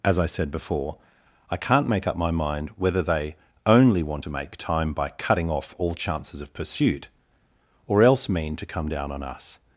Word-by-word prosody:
As 95 -3 +3
I 90 - +3
said 80 -3 -2
before, 80 - -5 0.5
I - - -2
can't 140 +2 +3
make 100 -5 0
up - - -1
my 85 -1 0
mind 75 -2 -2
whether 95 0 +1
they 80 -2 -2 0.3
only 110 -4 +8
want 75 -2 -5
to - - -9
make 70 -1 -7
time 80 -2 -2
by - - -2
cutting 85 -1 0
off 75 - -4
all 85 -2 -2
chances 75 -3 -5
of 75 0 -14
pursuit; - - 0 0.8
or 105 +2 +6
else 130 -1 +6
mean 80 -4 -2
to - - -8
come 80 -2 -5
down 70 -2 -4
on 70 0 -8
us." 65 - -9
80 Hz, 195 wpm, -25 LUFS, 75-95 Hz, 0.8 s, only